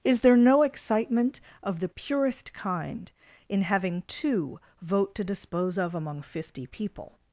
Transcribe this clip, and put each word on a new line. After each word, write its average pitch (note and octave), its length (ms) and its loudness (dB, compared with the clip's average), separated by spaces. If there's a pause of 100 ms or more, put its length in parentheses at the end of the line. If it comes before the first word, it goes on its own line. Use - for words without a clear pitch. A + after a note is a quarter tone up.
Is B3 180 2
there B3 160 8
no C4 260 8
excitement A#3+ 760 0 (220)
of F#3 180 -4
the F3 100 -4
purest - 640 -4
kind F3 580 -8 (380)
in G3 140 0
having F3+ 440 -2
two G3+ 520 -2 (220)
vote G3 340 0
to G#3 80 -4
dispose F3+ 540 -4
of F3 160 -2
among D3+ 280 -8
fifty C#3+ 460 -10
people? - 520 -12 (140)